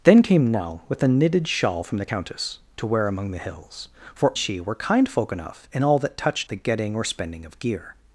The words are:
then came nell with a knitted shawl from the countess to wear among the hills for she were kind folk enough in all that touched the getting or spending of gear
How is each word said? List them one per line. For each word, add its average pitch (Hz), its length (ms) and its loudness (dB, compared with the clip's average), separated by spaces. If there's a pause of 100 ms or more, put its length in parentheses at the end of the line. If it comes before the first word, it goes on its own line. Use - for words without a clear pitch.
then 226 200 10
came 156 260 4
nell 85 400 -4
with - 140 -2
a 139 40 4
knitted 160 400 2
shawl 87 360 -2
from 104 160 -4
the 98 60 -4
countess - 560 -8 (180)
to - 80 -6
wear 110 220 0
among 98 240 -4
the 92 60 -8
hills - 520 -14 (260)
for - 220 2
she 95 220 -4
were 95 160 -6
kind 247 320 2
folk - 240 -2
enough - 400 -10
in 131 120 -2
all 147 160 4
that 143 180 -4
touched - 320 -2
the 107 80 -8
getting 110 400 -4
or 110 80 -4
spending 82 420 -8
of - 140 -20
gear 110 360 -6 (180)